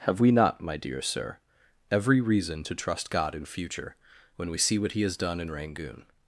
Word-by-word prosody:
Have 90 - +1
we 120 +1 +8
not, 115 -2 +5
my 80 -3 -5
dear 65 -2 -7
sir, - - -3 0.5
every 130 +6 +5
reason 95 -9 0
to - - -6
trust - - -4
God - - -1
in - - -9
future, 90 -2 -8 0.4
when 85 0 -6
we 80 - -6
see 105 +4 +5
what 105 0 -2
he 105 - -1
has 95 -4 0
done 85 -2 -3
in 85 -1 -7
Rangoon. 75 0 -10
90 Hz, 210 wpm, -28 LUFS, 80-105 Hz, 0.5 s, we